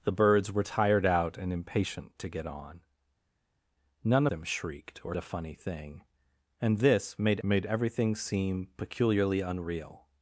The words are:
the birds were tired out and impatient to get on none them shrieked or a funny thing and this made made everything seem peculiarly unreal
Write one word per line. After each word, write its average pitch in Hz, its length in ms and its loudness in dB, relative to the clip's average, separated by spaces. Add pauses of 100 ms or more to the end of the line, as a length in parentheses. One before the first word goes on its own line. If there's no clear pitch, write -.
the 104 80 0
birds 104 400 4
were 101 120 0
tired 104 420 2
out 87 320 2
and 90 160 -4
impatient - 640 -4
to 98 100 -8
get 80 180 -6
on 73 340 -12 (1200)
none 127 260 2
them 80 140 -4
shrieked - 600 -10
or 87 120 -6
a 87 60 -2
funny 80 320 -8
thing 76 500 -10 (560)
and 110 180 2
this 117 400 2
made 107 240 2
made 98 240 2
everything 113 500 0
seem 95 640 -4
peculiarly 101 640 0
unreal 85 680 -8 (160)